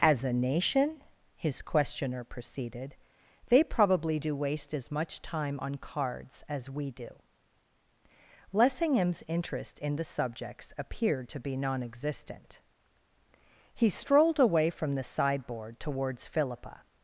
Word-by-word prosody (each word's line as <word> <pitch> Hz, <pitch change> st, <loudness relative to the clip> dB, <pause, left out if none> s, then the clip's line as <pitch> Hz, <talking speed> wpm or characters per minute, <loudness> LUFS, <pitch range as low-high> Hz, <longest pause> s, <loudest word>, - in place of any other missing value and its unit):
"As 150 Hz, -5 st, +6 dB
a 130 Hz, -2 st, 0 dB
nation," 185 Hz, -, +2 dB, 0.3 s
his 155 Hz, -5 st, -2 dB
questioner 135 Hz, -4 st, 0 dB
proceeded, 120 Hz, +2 st, -8 dB, 0.5 s
"they 255 Hz, +5 st, +8 dB
probably 185 Hz, -, +3 dB
do 150 Hz, 0 st, -2 dB
waste 145 Hz, +1 st, -3 dB
as 140 Hz, -3 st, -4 dB
much 155 Hz, +2 st, -3 dB
time 145 Hz, -4 st, -3 dB
on 140 Hz, +1 st, -4 dB
cards 130 Hz, -2 st, -6 dB
as 140 Hz, -3 st, -5 dB
we 140 Hz, 0 st, -4 dB
do." 125 Hz, -2 st, -10 dB, 1.4 s
Lessingham's 245 Hz, -, +3 dB
interest 170 Hz, +2 st, -3 dB
in 145 Hz, 0 st, -1 dB
the 165 Hz, -, -2 dB
subjects 125 Hz, -6 st, -5 dB
appeared 140 Hz, -, -1 dB
to 145 Hz, -, -6 dB
be 135 Hz, +1 st, -4 dB
non 135 Hz, -1 st, -1 dB
existent. 125 Hz, +5 st, -6 dB, 1.1 s
He 230 Hz, -2 st, +4 dB
strolled 295 Hz, -, +5 dB
away 165 Hz, -, +6 dB
from 155 Hz, -4 st, -3 dB
the 135 Hz, -1 st, -1 dB
sideboard 120 Hz, -5 st, -2 dB
towards 135 Hz, -4 st, -3 dB
Philippa. 130 Hz, -6 st, -4 dB
145 Hz, 125 wpm, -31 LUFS, 130-170 Hz, 1.4 s, they